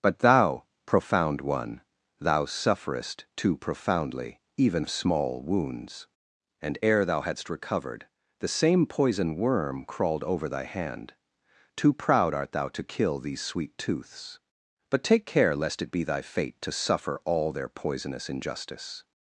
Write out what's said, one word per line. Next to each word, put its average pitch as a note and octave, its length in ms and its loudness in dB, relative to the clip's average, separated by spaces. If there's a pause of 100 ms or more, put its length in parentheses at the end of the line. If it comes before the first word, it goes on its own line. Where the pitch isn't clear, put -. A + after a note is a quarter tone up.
But G2 180 2
thou, A2+ 440 6 (240)
profound D#2+ 540 2
one, B1 400 -4 (380)
thou D2+ 260 2
sufferest - 800 -2 (100)
too F2+ 200 2
profoundly C#2+ 840 -2 (180)
even F2 300 2
small C#2+ 540 0
wounds; C#2 680 -4 (540)
and D2 200 -6
ere A2 240 4
thou D#2+ 160 0
hadst - 280 -6
recovered, D2 580 -6 (320)
the G#2+ 80 -4
same E3+ 380 4
poison G2 500 0
worm D#2+ 500 0
crawled D#2+ 380 -2
over D#2+ 260 -2
thy C2+ 140 -4
hand. B1+ 500 -8 (600)
Too D3 180 4
proud F#2+ 400 4
art C#2+ 180 -4
thou C#2+ 180 -2
to - 140 -8
kill D#2+ 360 0
these C2+ 220 -6
sweet - 360 -6
tooths. - 600 -6 (500)
But C3+ 140 0
take A3 220 4
care F#2 300 4
lest D2 260 -2
it - 100 -6
be F2 120 0
thy C#2+ 180 -2
fate - 400 -4
to D2+ 100 -6
suffer - 520 -2
all D#2 280 0
their C2+ 180 -6
poisonous C2+ 600 -6
injustice! - 720 -8 (180)